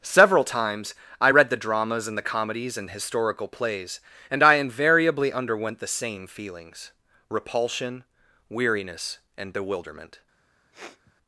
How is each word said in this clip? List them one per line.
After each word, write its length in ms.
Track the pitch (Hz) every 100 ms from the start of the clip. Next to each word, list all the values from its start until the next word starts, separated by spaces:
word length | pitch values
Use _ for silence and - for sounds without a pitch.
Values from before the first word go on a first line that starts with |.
Several 400 | - 180 202 180
times 520 | 123 120 110 104 104 - - -
I 100 | 131
read 220 | 139 139
the 140 | 123
dramas 440 | 113 110 110 113 107
and 100 | 107
the 120 | -
comedies 480 | 113 107 113 123 113
and 120 | 98
historical 600 | 101 - 120 110 101 101
plays, 500 | - 120 101 90 - _ - -
and 100 | 135
I 120 | 151
invariably 800 | 147 139 113 151 165 165 143 139
underwent 460 | 123 123 110 110 110
the 120 | 104
same 340 | - 117 101
feelings: 680 | 92 - 101 87 82 - - _ _ _ _
repulsion, 760 | 107 - 120 120 - 123 127 _ _ _ _ _
weariness, 720 | 110 123 107 95 85 - - _
and 160 | - 98
bewilderment. 720 | 101 98 95 78 76 80 - _ _ _ _ _ - - _ _ _